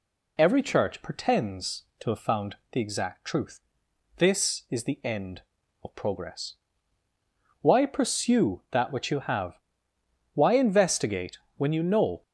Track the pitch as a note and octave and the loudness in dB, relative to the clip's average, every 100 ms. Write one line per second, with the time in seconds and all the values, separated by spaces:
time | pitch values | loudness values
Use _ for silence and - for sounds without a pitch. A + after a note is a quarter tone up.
0 | _ _ _ - E3 C4+ - D3 G2 - | _ _ _ 2 4 4 2 0 0 -4
1 | - - - A#3+ G#2+ F#2+ - - _ _ | -12 -4 0 0 0 -6 -10 -10 _ _
2 | - A2 - A2 G2+ - _ C3 G#2 G#2 | -6 -4 -2 -2 -4 -12 _ -4 -4 -4
3 | F#2 - - D#3 G#2 - _ _ _ _ | -6 -8 -6 -4 -4 -12 _ _ _ _
4 | _ - F3+ G3 - - _ B2 - C#3 | _ 2 2 2 -2 -4 _ -6 -4 -6
5 | B2 G#2+ F#2+ F#2 _ _ _ _ - - | -4 -6 -8 -12 _ _ _ _ -18 -6
6 | G#2+ F#2 E2 - - - _ _ _ _ | -6 -4 -10 -12 -14 -16 _ _ _ _
7 | _ _ _ _ _ _ C#3+ A3+ C#4 - | _ _ _ _ _ _ 4 4 2 -2
8 | B3 - - A#3+ C3+ F2+ _ B2 A#2+ C3+ | -2 -2 2 2 2 0 _ -4 -2 -6
9 | - C#3+ - A#2 F2+ - _ _ _ _ | -4 -4 -2 -4 -4 -10 _ _ _ _
10 | _ _ _ - D#3 B3+ B3 F#3+ F3+ - | _ _ _ 2 4 6 4 4 4 0
11 | A#2 F#2+ F2+ - _ _ C#3+ D#3+ E3+ G#3+ | -2 -2 -6 -10 _ _ -2 0 2 2
12 | C3 E2+ _ | 0 -2 _